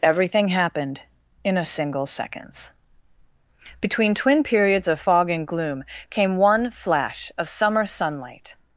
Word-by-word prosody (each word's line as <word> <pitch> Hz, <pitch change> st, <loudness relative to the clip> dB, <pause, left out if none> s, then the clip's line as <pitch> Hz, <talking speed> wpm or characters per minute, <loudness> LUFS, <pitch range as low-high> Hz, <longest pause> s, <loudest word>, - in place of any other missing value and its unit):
Everything 185 Hz, +5 st, +3 dB
happened 160 Hz, -7 st, -2 dB, 0.4 s
in 195 Hz, -2 st, 0 dB
a 175 Hz, -, -1 dB
single 145 Hz, -3 st, 0 dB
seconds. 135 Hz, -, -2 dB, 1.1 s
Between 215 Hz, -2 st, +1 dB
twin 280 Hz, +7 st, +3 dB
periods 200 Hz, -6 st, +2 dB
of 160 Hz, -1 st, +1 dB
fog 175 Hz, -1 st, +3 dB
and 160 Hz, -3 st, -3 dB
gloom, 155 Hz, -5 st, -5 dB, 0.3 s
came 190 Hz, -3 st, 0 dB
one 215 Hz, +5 st, +4 dB
flash 160 Hz, -, -3 dB
of 170 Hz, -2 st, -4 dB
summer 215 Hz, 0 st, +2 dB
sunlight. 150 Hz, -10 st, -4 dB
180 Hz, 130 wpm, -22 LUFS, 155-205 Hz, 1.1 s, one